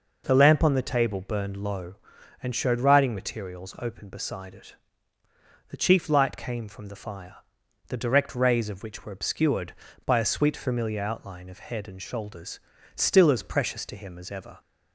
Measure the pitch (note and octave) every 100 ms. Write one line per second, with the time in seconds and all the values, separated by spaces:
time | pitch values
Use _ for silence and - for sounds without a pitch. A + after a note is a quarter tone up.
0 | _ _ - C3 D3 D3+ D#3+ C3+ - B2+
1 | A#2 G2+ F#2 G#2 G2 G2 G#2 G2 F2+ G2
2 | _ - - _ B2+ A#2 C3 A#2+ C3+ C#3+
3 | C3+ G#2 - A2+ F#2+ F2+ F#2 - A#2+ -
4 | G2+ G2+ - G2+ F#2+ F#2+ - - _ _
5 | _ _ _ _ _ _ _ C3+ - F#3
6 | - D3 C3+ - - A#2+ G#2+ - G2+ G2+
7 | - G2 F2+ - _ _ _ _ _ A#2+
8 | A#2+ C3+ - B2 B2+ A#2+ G#2+ G2 A2 -
9 | - F#2+ - - D#3 G#2+ F2 - - -
10 | - A#2+ A2 - D3 - - A#2+ A2+ G#2+
11 | G2+ A2+ G#2 F2+ F2+ F2+ - A#2 G2+ F#2+
12 | - A#2+ G#2 F2 E2+ - _ _ - -
13 | - F#3+ E3 B2 - D3+ B2 A#2+ - G#2
14 | F#2+ F2 F2+ G2 - - _ _ _